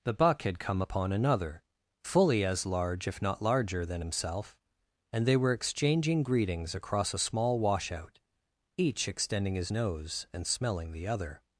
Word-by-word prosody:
The 120 - -1
buck 160 +5 +5
had 95 -8 -2
come 95 +1 -2
upon 95 0 -2
another, 100 - +1 0.4
fully 170 - +5
as 95 0 0
large 90 -1 -2
if 95 - -5
not 95 0 -2
larger 105 -6 +1
than 85 0 -6
himself, 85 -1 -4 0.6
and 115 0 0
they 130 0 +6
were 130 -1 +4
exchanging 155 +6 +2
greetings 95 - 0
across 100 0 -1
a - - +3
small 120 +1 +1
washout, 100 -5 -2 0.6
each 145 - +1
extending 100 0 -1
his 90 +2 -3
nose 90 -8 -3
and 90 - -7
smelling 90 -10 -1
the 80 +4 -8
other. 90 -11 -5
100 Hz, 160 wpm, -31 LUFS, 90-120 Hz, 0.6 s, they